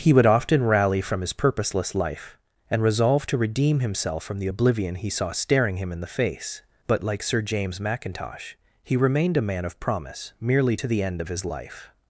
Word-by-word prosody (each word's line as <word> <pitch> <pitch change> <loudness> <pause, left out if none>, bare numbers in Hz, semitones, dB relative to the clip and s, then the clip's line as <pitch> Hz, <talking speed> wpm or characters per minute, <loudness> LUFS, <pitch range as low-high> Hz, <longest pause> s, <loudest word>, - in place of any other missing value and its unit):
He 160 - +7
would 130 -3 +8
often 120 +6 +5
rally 100 -4 +4
from 95 0 -3
his 90 -1 -2
purposeless 105 -6 0
life, 85 -7 -4 0.4
and 115 - +1
resolve 115 +6 +3
to 140 - 0
redeem 135 +6 +2
himself 95 -8 -2
from 100 -1 -7
the 95 - -3
oblivion 100 -2 +1
he 100 +3 -6
saw - - -2
staring 125 -10 +2
him 95 -2 -5
in 85 0 -8
the - - -6
face; - - -3 0.2
but, - - +1
like 105 0 -3
Sir 115 -3 +1
James 100 -3 -3
Mackintosh, 105 -2 -6 0.3
he 130 - 0
remained 145 +7 +2
a 150 - +4
man 95 -4 -3
of 85 - -10
promise - - -5
merely 125 -1 +2
to 110 - -3
the 115 -5 0
end 90 -3 -4
of 85 - -8
his 90 +1 -4
life. 85 - -9
105 Hz, 205 wpm, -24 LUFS, 95-125 Hz, 0.4 s, would